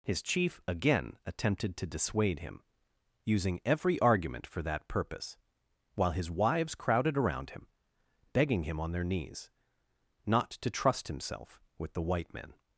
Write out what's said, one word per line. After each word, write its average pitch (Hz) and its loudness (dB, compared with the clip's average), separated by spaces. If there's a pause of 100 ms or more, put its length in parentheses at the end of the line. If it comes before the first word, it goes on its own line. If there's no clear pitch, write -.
His - -2
chief - 0
again 87 0
attempted 98 0
to - -4
dissuade 87 0
him, 76 -12 (600)
using 95 2
every 156 2
argument 82 2
for - -6
that 76 -4
purpose, - -6 (580)
while 92 2
his 85 -2
wives 131 2
crowded 131 2
around 73 0
him, - -14 (680)
begging 127 2
him 78 -4
on 82 -4
their 87 -2
knees, 87 -4 (760)
not 113 2
to - -4
trust - 0
himself - -10 (160)
with 80 -6
the 85 -2
white 85 -2
men. - -14 (240)